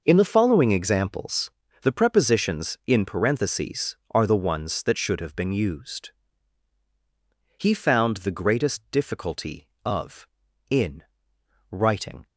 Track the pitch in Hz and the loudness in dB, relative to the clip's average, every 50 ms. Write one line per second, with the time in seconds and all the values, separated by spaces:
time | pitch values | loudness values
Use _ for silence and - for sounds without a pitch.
0 | _ - 170 185 208 - - 226 233 254 247 185 135 113 101 92 92 104 107 95 | _ 6 6 6 4 4 4 4 4 6 6 4 6 4 2 2 2 0 0 0
1 | 98 98 - - - - - - - - _ _ _ _ _ _ - 135 127 - | 0 -2 -6 -10 -10 -8 -6 -8 -8 -8 _ _ _ _ _ _ -4 -4 0 2
2 | 233 233 - 220 127 113 117 104 - - 85 76 82 - - _ _ - 127 113 | 0 4 4 2 4 4 2 2 2 -4 -4 -6 -8 -10 -12 _ _ 0 2 2
3 | 98 - - 90 101 131 147 127 104 90 - - 78 - - - - - - _ | 2 -2 -2 -2 0 0 0 -2 -4 -6 -4 -6 -6 -8 -6 -10 -10 -10 -12 _
4 | _ _ - 113 110 98 107 98 90 90 82 78 78 80 - - - - 117 - | _ _ 0 0 2 4 2 2 2 -2 -2 -2 -6 -8 -10 -4 -2 -2 -2 -2
5 | - - 95 82 87 76 - - 90 92 98 101 107 98 80 69 64 - - - | -2 -4 -4 -4 -6 -10 -6 -6 -4 -4 -2 -2 -2 -2 -4 -6 -12 -14 -16 -14
6 | - - _ _ _ _ _ _ _ _ _ _ _ _ _ _ _ _ _ _ | -16 -18 _ _ _ _ _ _ _ _ _ _ _ _ _ _ _ _ _ _
7 | _ _ _ _ _ _ _ _ _ _ _ _ - 208 220 - - 156 131 117 | _ _ _ _ _ _ _ _ _ _ _ _ 0 0 0 2 2 2 4 4
8 | 113 117 110 95 90 98 87 - 87 104 110 120 143 143 - - _ _ - 139 | 2 2 -2 -2 -4 -6 -6 0 0 0 2 2 0 -2 -4 -6 _ _ -2 -2
9 | 143 - - - - 85 76 - - 78 73 - _ _ _ _ _ 113 107 85 | -2 -2 -8 -6 -6 -8 -6 -6 -10 -12 -12 -12 _ _ _ _ _ -4 -4 -4
10 | 71 - - - - _ _ _ _ _ _ _ _ _ 135 139 107 80 69 76 | -6 -8 -16 -20 -20 _ _ _ _ _ _ _ _ _ 0 0 0 -2 -6 -14
11 | _ _ _ _ _ _ _ _ _ _ _ _ _ _ 104 92 107 110 107 98 | _ _ _ _ _ _ _ _ _ _ _ _ _ _ -4 0 0 0 0 0
12 | - - - 62 - _ _ | -6 -14 -16 -18 -20 _ _